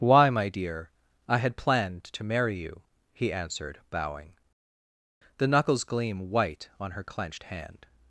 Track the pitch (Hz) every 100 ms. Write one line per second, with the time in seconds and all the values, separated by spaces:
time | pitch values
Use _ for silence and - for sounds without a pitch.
0 | 120 139 139 117 101 95 90 80 82 _
1 | _ _ - 120 123 - - 127 98 87
2 | - - 107 117 120 95 80 - _ _
3 | _ - 117 90 82 - 73 71 _ 85
4 | 76 73 76 _ _ _ _ _ _ _
5 | _ _ _ - 135 143 147 131 - 120
6 | 117 95 92 110 95 78 - _ 98 92
7 | 92 - 87 - - 92 - - - _
8 | _